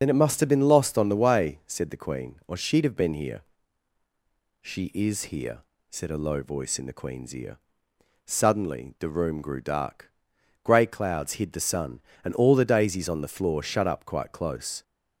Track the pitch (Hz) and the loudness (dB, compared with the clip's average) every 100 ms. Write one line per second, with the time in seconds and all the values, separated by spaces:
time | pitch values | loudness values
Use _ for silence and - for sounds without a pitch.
0 | 135 135 151 - 147 139 143 147 127 - | 4 4 4 2 2 4 6 6 6 0
1 | 101 101 120 117 80 73 - - 80 - | 0 2 4 4 0 -4 -14 -6 -6 -6
2 | - 69 62 - - 90 - 156 151 - | -6 -6 -8 -14 -10 -8 0 2 2 0
3 | 85 76 69 53 _ _ _ _ _ _ | 0 0 -6 -8 _ _ _ _ _ _
4 | _ _ _ _ _ _ - - 92 - | _ _ _ _ _ _ -12 -8 -6 -2
5 | 107 101 - 76 60 57 _ _ _ - | -4 -4 -6 -6 -6 -10 _ _ _ -10
6 | 82 78 76 73 65 73 65 - 65 - | -6 -4 -2 -4 -4 -8 -6 -8 -8 -10
7 | 67 64 62 65 52 57 _ _ _ _ | -10 -10 -12 -12 -12 -16 _ _ _ _
8 | _ _ - - 110 107 90 64 65 - | _ _ -8 2 4 4 -2 -6 -10 -8
9 | 82 78 82 78 71 67 69 73 65 - | -4 0 0 -2 -6 -6 -4 -4 -4 -10
10 | - _ _ _ _ _ - 117 113 - | -20 _ _ _ _ _ 6 6 6 0
11 | 98 80 71 - 95 80 - 90 73 60 | -2 -2 -4 -6 -6 -4 -4 -4 -4 -10
12 | _ - 92 101 123 135 123 110 107 90 | _ -10 -6 4 6 8 6 4 2 -2
13 | 85 80 71 - 92 76 - - 92 73 | -4 -6 -6 -2 -2 -2 -4 -2 -2 -4
14 | - 78 - - 82 62 - - _ _ | -6 -6 -6 -6 -6 -6 -10 -12 _ _
15 | _ _ | _ _